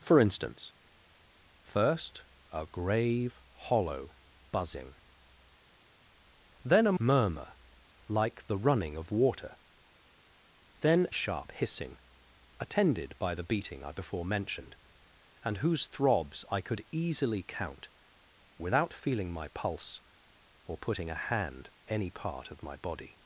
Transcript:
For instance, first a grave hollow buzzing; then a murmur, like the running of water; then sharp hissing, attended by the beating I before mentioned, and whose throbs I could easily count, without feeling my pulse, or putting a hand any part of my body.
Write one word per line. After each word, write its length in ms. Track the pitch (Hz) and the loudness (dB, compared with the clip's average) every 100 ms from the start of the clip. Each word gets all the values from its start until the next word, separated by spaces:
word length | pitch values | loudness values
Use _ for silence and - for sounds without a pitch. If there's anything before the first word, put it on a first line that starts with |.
For 180 | - 160 | 8 8
instance, 540 | 104 - 57 - - - - - - - - - - - | 8 4 -4 -6 -14 -14 -20 -20 -20 -20 -20 -20 -20 -20
first 600 | - 104 117 160 - - - - - | -4 2 2 2 -6 -14 -20 -20 -10
a 140 | 78 | -10
grave 760 | 78 - 90 110 120 120 123 - - | -8 -4 0 2 2 0 -2 -6 -20
hollow 560 | - - 120 85 67 69 - - - - | -18 0 2 2 -4 -8 -18 -20 -20 -6
buzzing; 440 | 98 85 71 65 - - - - - - - - - - - - - - - - - | -4 -4 -8 -12 -18 -20 -20 -20 -20 -20 -20 -20 -20 -20 -20 -20 -20 -20 -20 -20 -12
then 220 | 127 190 226 | 4 6 6
a 120 | 190 | 4
murmur, 480 | 113 139 104 76 - - - - - - - | 4 6 4 0 -10 -18 -20 -20 -20 -20 -2
like 380 | 107 113 - - | 0 0 -4 -4
the 120 | 101 | 0
running 380 | 120 131 80 78 | 4 2 0 -6
of 140 | 82 | -2
water; 460 | 104 131 - - - - - - - - - - - - - - - | 4 4 2 -12 -16 -20 -20 -20 -20 -20 -20 -20 -20 -20 -20 -20 0
then 260 | 151 170 180 | 4 4 4
sharp 400 | - - 80 - | -2 -2 -4 -8
hissing, 460 | - - - 65 - - - - - - - | -4 -2 -2 -6 -12 -20 -20 -20 -20 -20 -12
attended 520 | - - 190 98 69 - | -2 2 4 2 -4 -4
by 160 | 92 | -4
the 140 | 85 87 | -4 -2
beating 360 | 110 - 67 | -2 -2 -8
I 80 | 69 | -10
before 320 | 78 - 90 | -10 -6 -6
mentioned, 520 | 87 101 95 - - - - - - - - - | -2 -2 -2 -8 -12 -20 -20 -20 -20 -20 -20 -8
and 140 | 117 101 | -6 0
whose 280 | 151 160 - | 0 0 -2
throbs 600 | - 139 101 73 - - | 2 4 4 0 -10 -4
I 120 | 98 | -4
could 240 | - 107 - | -2 -6 -4
easily 520 | 156 170 156 127 107 | -4 -2 0 0 -2
count, 480 | - - 85 69 - - - - - - - - | -6 -8 -8 -8 -18 -20 -20 -20 -20 -20 -20 -8
without 360 | 85 127 170 | 0 0 0
feeling 380 | - - 117 90 | -4 -2 -2 -2
my 140 | 82 78 | -6 -8
pulse, 520 | - 92 80 - - - - - - - - - | -6 -4 -4 -8 -12 -16 -20 -20 -20 -20 -20 -12
or 120 | 82 | -6
putting 320 | - 104 85 | -4 -4 -4
a 120 | 80 | -6
hand 460 | - 113 82 65 - - - | -2 -2 -2 -6 -18 -20 -6
any 220 | 110 92 | -4 -4
part 420 | - 95 67 - | -6 -8 -8 -12
of 100 | 76 | -12
my 140 | 73 69 | -12 -8
body. 380 | 90 78 - - | -8 -8 -12 -18